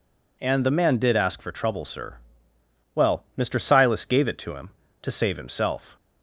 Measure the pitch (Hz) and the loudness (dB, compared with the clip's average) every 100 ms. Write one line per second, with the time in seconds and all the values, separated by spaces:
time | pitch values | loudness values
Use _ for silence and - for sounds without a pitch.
0 | _ _ _ _ 127 135 131 151 170 123 | _ _ _ _ -2 0 2 2 2 2
1 | 123 110 92 - 90 - 113 98 73 65 | 2 2 0 -2 -10 -4 -4 -4 -8 -10
2 | 55 - - _ _ _ _ _ _ - | -12 -14 -20 _ _ _ _ _ _ 0
3 | 123 85 _ - 123 120 - 139 127 110 | 2 0 _ -4 -2 -2 4 6 6 2
4 | - 127 127 78 - 71 82 _ _ _ | 2 2 2 -4 -8 -10 -14 _ _ _
5 | - - 110 78 62 - 104 71 - - | -6 -2 -2 -2 -6 -2 -2 -4 -12 -20
6 | _ _ | _ _